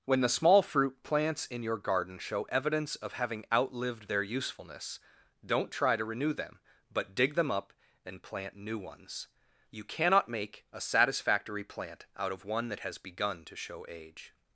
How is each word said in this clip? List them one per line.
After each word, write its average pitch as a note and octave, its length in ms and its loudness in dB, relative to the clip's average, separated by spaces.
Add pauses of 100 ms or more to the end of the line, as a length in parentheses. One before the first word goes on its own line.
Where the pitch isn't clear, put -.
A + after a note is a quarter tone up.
When C3 160 4
the B2+ 80 4
small F3+ 320 8
fruit C#3 420 0
plants D3+ 420 0
in A#2+ 160 -6
your A2+ 160 0
garden F#2 400 0
show G#2 260 -2
evidence D3+ 520 0
of - 180 -8
having A2+ 400 -4
outlived A#2+ 540 0
their G2+ 160 2
usefulness, G2 760 -6 (460)
don't A#2 260 0
try B2+ 240 4
to A2 80 -2
renew A#2+ 300 -2
them, D#2+ 260 -8 (320)
but G2 220 -2
dig C3+ 220 2
them D#3+ 160 2
up G2+ 200 -2 (320)
and F#2 200 -12
plant G2 320 -6
new G#2+ 240 -6
ones. F2+ 480 -12 (420)
You G#2+ 140 -10
cannot F3+ 440 4
make A2 460 -8
a - 80 -8
satisfactory A2 840 2
plant F2 440 -10 (100)
out F#2+ 140 -2
of F#2+ 120 -6
one A2 260 -2
that G#2 120 -6
has F2+ 160 -6
begun F#2 480 -4
to - 100 -16
show E2+ 320 -10
age. D#2+ 460 -14 (220)